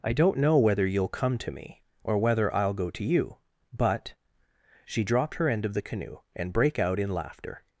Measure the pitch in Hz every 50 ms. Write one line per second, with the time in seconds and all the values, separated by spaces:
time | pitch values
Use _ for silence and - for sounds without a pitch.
0 | - - 120 127 160 190 - 139 139 151 160 143 113 107 101 101 95 95 95 98
1 | 95 92 - - - 127 127 113 - - 69 71 - - - _ _ _ _ _
2 | _ 110 107 101 107 117 117 110 107 - - 101 101 98 101 98 90 87 - -
3 | 98 127 175 160 98 - - _ _ _ _ _ _ _ - - 123 104 98 113
4 | _ - - _ _ _ _ _ _ _ _ _ _ _ _ _ _ - - 117
5 | 104 101 120 123 143 156 - - 170 151 117 107 104 104 101 107 - - - 98
6 | 71 - - - _ _ _ - 87 92 90 113 127 151 - - 92 90 92 101
7 | 101 101 95 87 76 67 - - - - - - _ _ _ _